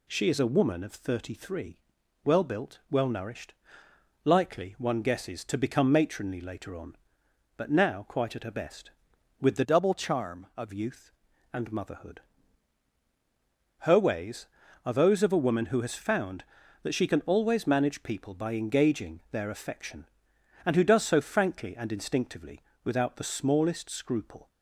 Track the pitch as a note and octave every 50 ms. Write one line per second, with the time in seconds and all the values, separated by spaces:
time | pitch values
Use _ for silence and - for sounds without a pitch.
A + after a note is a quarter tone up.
0 | _ _ - - G#3 F#3 C#3+ C#3+ C3 A#2 B2+ G3 G3 A#2+ F2 E2+ F#2+ G#2+ - -
1 | - - B2 A2 - - A2+ - - - F#3 E3+ G#2+ E2 - _ _ _ _ _
2 | _ _ _ _ _ C#3 D#3 F#3 F#3+ C3 G#2+ G#2 C3+ - - - _ _ D3+ C3+
3 | C3+ C3 A#2 F#2+ F#2 G#2+ A#2+ - - - _ _ _ _ - - - _ _ _
4 | _ _ _ _ _ D3 E3+ F#3+ F3 - - - F2+ F#2+ G2+ - A#2+ A#2+ A#2+ A#2
5 | G#2+ B2 B2 - - - F2+ - - - - B2+ A#2+ A#2+ - D3 C3+ C3 C#3+ D#3
6 | D#3+ D3 - - G#2 F#2+ F#2 F2+ F2 F2+ F#2 F2+ - G2 F2+ E2 E2 D#2+ - _
7 | _ _ _ _ _ _ _ _ _ _ _ - A#2+ - D3 E3+ G3 E3+ G2 F#2+
8 | G#2 _ - C3 A#2+ A2 - - - A#2 G#2 A2+ F2 - - - - - _ _
9 | _ _ _ _ _ _ _ _ - C3 G2+ A#2 C3 - D#3 E3+ F3+ G3 F3+ -
10 | - - D#3 C3 G#2+ F2 F2 F2+ F#2 _ _ - A#2 G#2 G2 G2+ G#2+ C3 - -
11 | - _ _ _ _ _ _ _ _ _ - B2+ A#2 G2+ G#2+ G#2 F#2+ - E2+ -
12 | - F2 E2 - _ _ _ _ _ _ _ _ _ _ _ _ _ _ _ _
13 | _ _ _ _ _ _ _ _ _ _ _ _ _ _ _ _ - D#3 F3 G3+
14 | F#3+ D#3 G2 E2 F2 G#2 B2 - - _ _ _ _ - - _ _ B2+ A#2 B2+
15 | D#3 F#3+ G#3+ F3+ G#3 F3+ F3 D#3 B2+ B2+ A#2 A2+ A2+ G#2+ C3+ B2 A#2 B2 - -
16 | - - A3 F3+ A2 F#2 F#2+ F#2 - _ _ - - - _ _ _ D3+ D3+ -
17 | F#3+ E3 F3 D3 - - F3+ G#3+ A3 A3 A#3 A3 - D3 C#3+ C#3 C#3+ C#3+ - -
18 | _ - A2+ G2 - - F#2+ F2+ G#2+ A2 A#2 A2 A2 G#2+ A#2+ C#3 D3+ D3+ D3 -
19 | G#2 D#2 E2 E2+ _ _ - A2+ G#2 G#2 G#2 - - - - _ - - - D2+
20 | D2+ _ _ _ _ _ _ _ _ _ _ - - F3+ D#3+ F3 F3+ G#3 A3 A3
21 | - - E3+ D3+ - - - G#3 F#3+ F#3 F3 - - F#2 F2+ A#2 A#2 G#2+ A2 G#2
22 | - - - C3 A#2 - - E2+ D#2+ D2 C#2+ - _ _ _ _ _ B2 A2+ B2+
23 | B2 B2 - - - - - - - C3 C#3+ D3+ D#3 E3+ E3 - - - - -
24 | - - B2+ A2 - _ - - - _ _ _